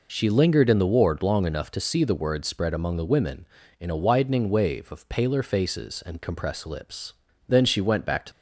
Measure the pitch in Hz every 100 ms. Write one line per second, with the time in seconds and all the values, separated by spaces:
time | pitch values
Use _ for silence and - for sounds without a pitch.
0 | _ - 110 110 165 156 120 107 92 120
1 | 92 78 92 104 87 78 76 98 - 170
2 | 139 90 78 78 - - 85 80 85 85
3 | 82 147 165 - - - - _ 85 80
4 | 98 127 135 131 104 107 92 67 - -
5 | _ - 123 139 - 101 92 - - -
6 | - 80 - 82 78 - - 73 - -
7 | - _ _ _ - 127 127 - 98 107
8 | 78 71 - _